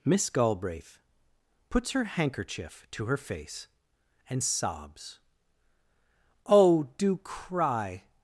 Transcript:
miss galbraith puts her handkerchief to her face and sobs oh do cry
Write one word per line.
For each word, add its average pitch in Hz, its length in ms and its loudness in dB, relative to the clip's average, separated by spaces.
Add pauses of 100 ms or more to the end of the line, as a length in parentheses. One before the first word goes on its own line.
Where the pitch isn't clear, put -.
miss 175 260 2
galbraith 98 680 -2 (720)
puts - 220 -2
her 262 140 -2
handkerchief 127 880 -6
to 110 140 -6
her 135 120 -2
face - 500 -12 (640)
and 131 140 -4
sobs 78 800 -6 (1300)
oh 175 520 6
do 196 200 2
cry 117 880 -4 (180)